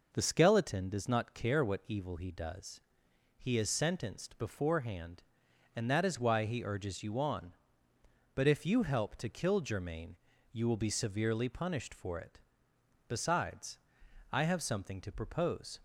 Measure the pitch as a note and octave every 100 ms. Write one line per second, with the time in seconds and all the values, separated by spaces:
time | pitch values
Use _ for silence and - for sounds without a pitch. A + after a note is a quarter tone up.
0 | _ - - - E3+ G#3+ - G2 F#2 G2+
1 | - A#2+ - - A#2 D3+ A#2 G2 - G#2
2 | F2+ E2+ F2+ E2 D#2+ F#2 - - _ _
3 | _ _ _ _ C3 A#2+ G#2 - D3+ F3+
4 | G#2+ - - - A2+ - D3 E3 A#2+ F2+
5 | E2 F2 _ _ _ _ _ - A#2 D3
6 | F#3+ C3 A#2 A2 G#2+ A#2+ G2+ G2+ G2+ F#2
7 | G#2 A2+ D3 G2 F2 - _ _ _ _
8 | - _ _ - C#3 C#3+ D#3+ B3 E3+ C3+
9 | G#2 - A2+ - F3 G#3 C3 G#2 F2 E2
10 | E2 F2 _ _ _ A2+ A#2 A2+ A2 -
11 | A2 G2 A2 A2+ B2 - F3 D3 - -
12 | F#2+ E2+ - - _ _ _ _ _ _
13 | _ A#2 - E3+ F2 - - - _ _
14 | - - - B2 D#3 F3+ - G#2+ - F#2+
15 | G2+ - A2+ - E3+ G2+ - -